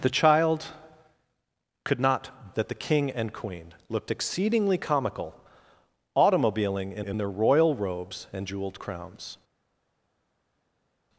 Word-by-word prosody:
The 130 - +3
child 155 +3 +5 1.2
could - - 0
not 130 -4 -1
that 110 - -1
the - - -6
King 145 -3 +1
and 115 -4 -4
Queen 85 -4 -10
looked - - -4
exceedingly 205 0 +1
comical 145 -5 -2 0.8
automobiling 100 -3 +3
in 105 0 -7
in 100 0 -5
their 100 -2 -2
royal 140 +11 +5
robes 95 -4 -6
and 95 0 -6
jeweled 95 0 -6
crowns. - - -10
110 Hz, 115 wpm, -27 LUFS, 100-150 Hz, 1.2 s, child